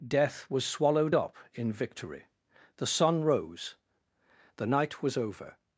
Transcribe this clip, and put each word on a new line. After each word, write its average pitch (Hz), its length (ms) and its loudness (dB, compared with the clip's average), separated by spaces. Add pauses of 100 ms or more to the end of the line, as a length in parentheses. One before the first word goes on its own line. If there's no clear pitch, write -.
Death 139 440 0
was 135 160 -2
swallowed 151 500 2
up - 220 0 (180)
in 113 200 -2
Victory. 87 520 -8 (520)
The 123 100 -4
sun 165 360 2
rose. 87 520 0 (800)
The - 120 -4
night 143 360 0
was 139 140 -2
over. 104 400 -6 (200)